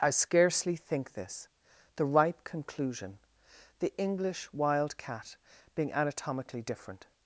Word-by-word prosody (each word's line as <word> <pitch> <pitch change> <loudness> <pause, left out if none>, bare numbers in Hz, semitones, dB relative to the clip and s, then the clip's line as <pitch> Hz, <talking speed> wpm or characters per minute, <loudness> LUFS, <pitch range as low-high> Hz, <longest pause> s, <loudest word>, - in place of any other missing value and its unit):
I 145 - +7
scarcely 175 +4 +5
think 145 -5 -4
this 90 - -9 0.5
the 155 - +2
ripe 155 +4 +5
conclusion, 125 - -6 0.6
the - - -1
English 190 -2 -2
wild 145 0 +1
cat - - -10 0.4
being 155 -3 -1
anatomically 135 -4 -2
different. 105 -5 -9
145 Hz, 115 wpm, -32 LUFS, 130-170 Hz, 0.6 s, I